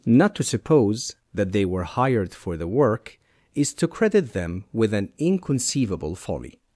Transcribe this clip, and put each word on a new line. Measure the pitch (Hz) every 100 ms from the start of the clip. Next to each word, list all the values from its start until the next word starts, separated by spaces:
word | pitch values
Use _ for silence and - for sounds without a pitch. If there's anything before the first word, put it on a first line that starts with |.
Not | - 120 202
to | -
suppose | - - - 156 104 113 - - _
that | - 98
they | 101
were | 95 92
hired | 87 - 131 120 90
for | - 98 82
the | 80
work | 117 131 107 - - _ _ _
is | - 143
to | - 170
credit | - 220 208 131
them | 98 85 92 -
with | 113 110
an | 104 98 -
inconceivable | 160 190 - 135 - 139 113 82 78
folly. | 92 - 76 64 _ _